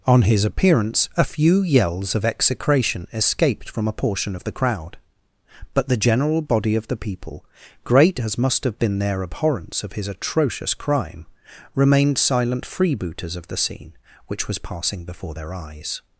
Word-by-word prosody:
On 125 -1 +7
his 105 0 +3
appearance 115 - +3
a 170 - +4
few 165 +5 +3
yells 100 - +1
of 110 - -1
execration 120 -3 +2
escaped 110 -2 +1
from 110 -1 -3
a - - -1
portion 105 -4 -3
of 90 - -10
the - - -5
crowd; 110 -11 -3 0.7
but 135 -1 0
the 130 - +2
general 135 +9 +2
body 110 -6 0
of 110 0 -4
the 125 - -3
people, 95 -3 -10 0.4
great 140 +5 +5
as 110 -3 -2
must 125 0 +1
have 120 -4 -2
been 100 -4 0
their 100 -1 -2
abhorrence 100 - -2
of - - -10
his 105 - -5
atrocious 120 - -1
crime, 95 - -3 0.5
remained 140 0 +4
silent 125 -1 +2
freebooters 90 - -3
of 90 0 -12
the - - -8
scene - - -2 0.3
which - - -4
was - - -3
passing 85 +1 -5
before 90 -1 -10
their 80 +3 -9
eyes. 75 -4 -8
110 Hz, 165 wpm, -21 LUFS, 95-135 Hz, 0.7 s, On